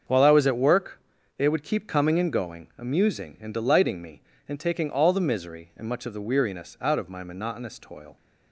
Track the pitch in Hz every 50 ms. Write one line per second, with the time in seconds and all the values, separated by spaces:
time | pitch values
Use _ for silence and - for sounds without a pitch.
0 | _ - 131 131 135 151 151 151 131 135 123 120 127 143 170 196 190 - - _
1 | _ _ _ _ _ _ _ - 139 151 151 156 _ - 214 214 - - - 147
2 | 143 156 160 170 180 165 135 123 92 87 85 85 - _ _ - 117 123 135 170
3 | 208 220 - - 90 76 - - 107 107 104 117 113 123 147 175 185 131 101 87
4 | 85 82 73 69 _ _ _ _ _ - 143 139 - 170 170 175 160 147 - 139
5 | 151 175 180 196 180 147 117 98 85 87 82 82 82 _ _ - 113 113 123 117
6 | - 120 101 104 101 110 127 139 131 104 95 90 85 - - _ 120 139 151 127
7 | 95 87 95 92 92 90 87 92 107 117 107 110 123 107 - - - - 82 76
8 | 76 73 65 _ _ _ _ _ _ _